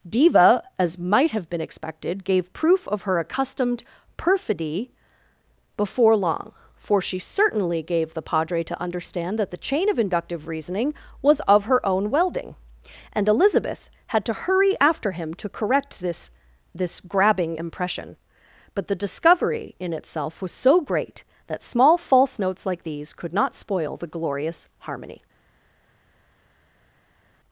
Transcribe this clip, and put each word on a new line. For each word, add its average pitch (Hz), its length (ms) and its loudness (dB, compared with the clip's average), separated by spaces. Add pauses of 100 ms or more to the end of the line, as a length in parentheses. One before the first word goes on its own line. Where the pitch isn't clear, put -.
Diva, 214 560 6 (160)
as 170 180 0
might 202 340 2
have 190 180 -6
been 165 120 -4
expected, 156 600 -8
gave 185 300 0
proof 359 340 0
of - 160 -4
her 185 160 0
accustomed 247 640 -2 (340)
perfidy 175 760 -2 (840)
before 220 380 4
long, 185 380 -2 (260)
for 202 220 0
she 185 180 -4
certainly 185 640 0
gave 160 300 -2
the 160 80 -4
Padre 165 420 -2
to 170 180 -6
understand 175 560 -4
that 214 140 -2
the 180 60 -10
chain 359 320 -2
of 302 100 0
inductive 170 480 -2
reasoning 180 460 -4 (280)
was 285 200 4
of 208 240 4
her 240 200 2
own 196 240 0
welding 285 460 -2 (580)
and 208 160 2
Elizabeth 262 600 2 (180)
had 220 180 -2
to 226 80 -2
hurry 381 480 2
after 277 300 2
him 160 240 -8
to - 120 -10
correct 240 540 -2
this 175 300 -4 (420)
this 175 260 -2
grabbing 185 580 0
impression; 170 580 -6 (580)
but 196 140 -4
the 202 80 -2
discovery 196 840 0
in 175 120 -4
itself - 480 -6
was 185 120 -6
so - 260 4
great, - 460 -4 (240)
that - 120 -6
small 277 360 4
false 269 420 2
notes 190 260 -4
like 185 200 -4
these 147 320 -8
could 160 180 -8
not 208 220 -2
spoil 156 420 -4
the 165 100 -8
glorious 156 600 -6 (140)
harmony. 127 420 -12 (2250)